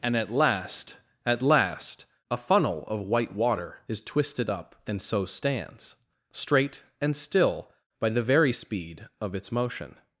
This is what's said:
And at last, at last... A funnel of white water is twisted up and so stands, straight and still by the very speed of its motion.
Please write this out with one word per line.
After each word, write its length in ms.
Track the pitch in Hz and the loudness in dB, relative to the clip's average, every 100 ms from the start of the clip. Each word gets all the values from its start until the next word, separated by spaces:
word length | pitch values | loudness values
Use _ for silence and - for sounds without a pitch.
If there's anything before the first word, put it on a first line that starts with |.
And 160 | 120 120 | 0 0
at 120 | 98 | 0
last, 680 | 123 147 98 90 - - - _ _ | 2 4 2 -4 -8 -10 -14 _ _
at 160 | - 120 | -2 2
last... 640 | 131 151 95 80 - - - _ _ | 4 4 4 -4 -10 -12 -18 _ _
A 80 | 131 | -6
funnel 460 | - 196 131 78 | 2 4 4 0
of 180 | - 107 | -4 -4
white 320 | 98 117 120 | 2 0 0
water 460 | 101 120 107 85 - - | 0 0 0 -4 -12 -6
is 100 | 110 | -6
twisted 500 | - 151 143 - 107 | -2 -2 0 -2 -2
up 280 | 95 - - - | -4 -8 -14 -6
and 140 | 101 | -4
so 240 | - 107 | 0 -2
stands, 720 | 95 - 139 127 80 - - - _ _ _ | -2 -4 -2 -2 -6 -12 -18 -18 _ _ _
straight 500 | - - 139 139 - _ _ | -10 2 2 2 -6 _ _
and 120 | 147 | -2
still 560 | 147 - 196 135 82 - _ _ _ | -2 0 4 4 2 -10 _ _ _
by 80 | 113 | 0
the 140 | 120 | 0
very 320 | 113 143 147 | 4 4 4
speed 560 | 117 - 101 82 80 - _ | 0 -4 -6 -6 -14 -18 _
of 160 | 101 | -4
its 160 | 95 - | -4 -4
motion. 480 | 117 123 - 69 - _ _ | -2 -2 -6 -12 -16 _ _